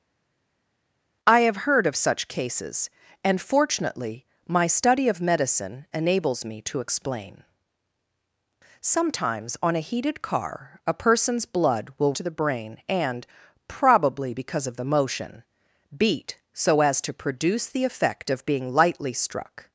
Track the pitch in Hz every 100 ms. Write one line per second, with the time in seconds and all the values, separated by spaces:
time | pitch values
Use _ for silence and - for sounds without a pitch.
0 | _ _ _ _ _ _ _ _ _ _
1 | _ _ - 240 233 196 - 277 175 135
2 | 147 - - - 123 - 80 - - _
3 | _ _ 196 190 - 269 294 - 160 -
4 | 120 120 _ _ - 175 170 - 240 254
5 | 254 170 175 165 131 - 95 123 - 156
6 | 165 185 156 123 110 110 - 139 120 -
7 | 139 120 98 - _ _ _ _ _ _
8 | _ _ _ _ _ _ _ _ - 330
9 | 339 - 127 110 113 - 170 165 156 240
10 | 269 302 - 139 87 - - - - 160
11 | 233 233 - 240 - 180 156 113 120 -
12 | 143 135 175 160 151 123 107 117 - 190
13 | 139 123 - - - _ - - 262 220
14 | 143 127 131 120 - 160 135 120 131 147
15 | 135 - 90 113 _ _ _ _ _ 143
16 | 220 139 - - _ - - 151 147 139
17 | - - 147 127 160 226 - 262 254 -
18 | 143 101 - 131 - 139 127 135 175 -
19 | 139 120 - - - - -